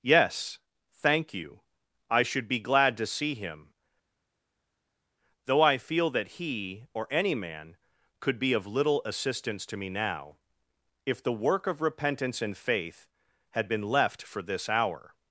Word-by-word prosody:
"Yes, - - +5 0.4
thank 155 +1 +2
you; 90 -5 -10 0.5
I 120 +1 +6
should 120 0 -2
be 125 -1 0
glad 135 +1 +5
to 110 0 -3
see 150 -1 -1
him, 80 -8 -10 1.7
though 140 +4 +5
I 145 -4 +7
feel 165 +6 0
that - - -3
he 110 - -6
or 110 0 -5
any 170 +8 +2
man 80 -5 -8 0.4
could - - 0
be 130 -1 +2
of 100 -3 -1
little 145 +6 +2
assistance 115 -6 -3
to 110 - -8
me 95 -1 -6
now, 85 -8 -4 0.7
if - - -2
the 125 - 0
work 120 - +1
of 180 -6 -2
repentance 145 -5 -1
and 105 -4 -4
faith - - -2 0.5
had - - -1
been 110 -2 -1
left 100 - +2
for - - -8
this - - -5
hour." - - 0
120 Hz, 155 wpm, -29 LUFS, 100-145 Hz, 1.7 s, I